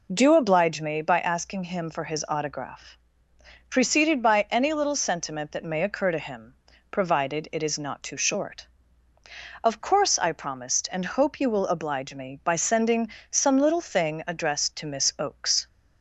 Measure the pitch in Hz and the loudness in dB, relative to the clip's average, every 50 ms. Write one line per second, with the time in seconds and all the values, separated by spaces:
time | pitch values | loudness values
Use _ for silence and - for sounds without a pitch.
0 | _ - 185 180 247 285 320 330 254 202 185 180 170 165 160 147 156 151 151 156 | _ -6 2 4 6 8 8 6 6 6 6 6 6 4 0 -2 -6 -4 -4 -4
1 | 156 180 180 - - 180 170 170 - - - 196 180 170 180 180 165 160 - 175 | 2 2 2 2 2 0 -2 -2 -4 -8 -8 -8 -8 -6 -6 -6 -6 -6 -6 -8
2 | 156 - 160 147 - - 156 147 147 143 - 131 123 - - - - - - _ | -6 -6 -6 -6 -4 -4 -4 -4 -4 -4 -6 -8 -12 -12 -14 -18 -20 -20 -20 _
3 | _ _ _ _ _ _ _ _ - - - _ _ _ - 262 247 - - 302 | _ _ _ _ _ _ _ _ -20 -20 -20 _ _ _ 2 2 2 4 4 2
4 | 311 311 320 254 226 226 214 208 208 - - 233 262 302 320 302 294 294 294 269 | 4 4 2 2 4 4 4 4 2 2 0 0 2 2 0 0 -2 -2 -2 -2
5 | - - 185 170 - - 156 151 151 151 - 170 - 165 160 156 175 208 - - | -2 -2 -2 -4 -4 -8 -6 -8 -8 -6 -8 -8 -6 -4 -2 -2 -2 -2 -2 -2
6 | 202 185 165 147 - 147 131 113 110 - _ _ _ _ _ _ _ _ - 208 | -2 -2 -2 -2 -6 -8 -12 -14 -16 -20 _ _ _ _ _ _ _ _ -2 -2
7 | 190 165 170 143 139 135 147 151 156 - - 160 156 151 143 156 147 139 117 - | 2 2 2 2 2 0 -2 -6 -6 -6 -6 -4 -2 -2 -4 -4 -6 -8 -8 -8
8 | - - 143 135 - - - 202 151 - - - - _ _ _ _ _ _ _ | -10 -12 -6 -2 -2 -2 -2 -2 -6 -8 -10 -18 -20 _ _ _ _ _ _ _
9 | _ _ _ _ _ - - - - - - - - 233 220 - - - 359 403 | _ _ _ _ _ -20 -20 -18 -18 -18 -16 0 0 0 0 0 0 2 4 4
10 | 403 - - - - 170 156 - - 143 135 127 123 127 - - - - - 185 | 6 4 2 2 0 -2 -2 -4 -6 -8 -8 -8 -6 -4 -4 -4 -2 -2 -4 -4
11 | 180 - - - 285 294 - - 285 254 214 202 190 - 180 165 165 151 143 131 | -4 -2 2 2 2 2 2 0 0 0 2 0 2 0 -2 -2 -2 -4 -4 -4
12 | 135 - 143 139 131 131 135 139 _ 170 170 165 - - 226 226 226 226 233 226 | -4 -8 -10 -12 -12 -12 -14 -4 _ -2 0 0 0 2 2 2 4 2 2 0
13 | 233 220 - - - _ - - - 277 269 269 285 302 330 349 - - - 190 | 0 -4 -8 -20 -16 _ -2 2 2 4 4 6 4 4 2 2 -4 0 0 0
14 | 165 151 156 160 - - 170 165 170 151 147 - - - _ - 165 151 139 135 | 0 0 -2 -6 -6 -8 -6 -2 -2 -2 -2 -2 -4 -4 _ -8 -10 -8 -6 -2
15 | - - - - 156 135 - _ - - - - - _ _ _ _ _ _ _ | -2 -2 -2 -2 -6 -6 -6 _ -4 -2 -2 -2 -2 _ _ _ _ _ _ _